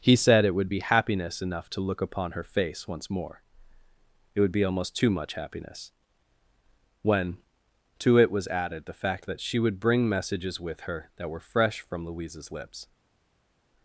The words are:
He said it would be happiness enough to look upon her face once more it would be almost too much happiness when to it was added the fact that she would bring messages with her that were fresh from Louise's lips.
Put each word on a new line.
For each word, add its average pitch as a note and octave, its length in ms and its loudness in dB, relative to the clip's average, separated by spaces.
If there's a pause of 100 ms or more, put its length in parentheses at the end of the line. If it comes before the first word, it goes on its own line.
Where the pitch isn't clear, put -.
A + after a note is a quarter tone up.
He B2+ 140 8
said A2+ 280 6
it G2 120 2
would F#2+ 140 0
be G2 120 -4
happiness G2 600 0
enough F2+ 300 -6
to G2+ 100 -6
look F#2+ 200 -4
upon F2+ 300 -4
her E2 120 -8
face - 440 -4
once E2+ 240 -10
more F2 320 -8 (960)
it - 20 4
would G2 120 4
be G2+ 100 2
almost F#2 320 -2
too A#2+ 160 4
much D#2+ 220 -2
happiness - 580 -12 (1120)
when F#2 340 0 (640)
to A#2+ 180 6
it A#2 140 6
was G2 160 -2
added E2+ 380 -6
the F2 80 -12
fact F#2 320 -4
that E2 160 -8
she - 180 -2
would G#2+ 220 0
bring A#2 260 4
messages F#2 540 -4
with E2 200 -8
her E2 360 -8
that E2+ 140 -8
were D#2+ 100 -10
fresh A2 400 0
from E2+ 240 -8
Louise's E2 460 -10
lips. - 360 -12 (1000)